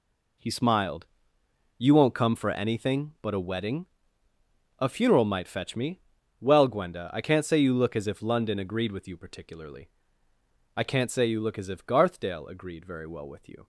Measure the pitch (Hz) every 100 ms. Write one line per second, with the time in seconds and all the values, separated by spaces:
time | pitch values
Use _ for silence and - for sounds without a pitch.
0 | _ _ _ _ 117 - 120 110 92 76
1 | - _ _ _ _ _ _ _ 127 151
2 | 131 - 117 113 107 - 107 113 135 135
3 | 151 _ 110 98 90 92 101 147 185 _
4 | _ _ _ _ _ _ _ _ 131 -
5 | 247 160 107 95 90 95 87 - 143 185
6 | _ _ _ _ 117 147 135 104 87 85
7 | 87 110 - 156 147 160 135 123 120 113
8 | 101 95 110 117 110 101 95 110 117 98
9 | - 87 - - 85 82 76 65 78 _
10 | _ _ _ _ _ _ _ - - 135
11 | 123 - 117 110 110 107 95 92 - 127
12 | 180 - 98 85 - 90 92 82 90 82
13 | 80 82 71 - - -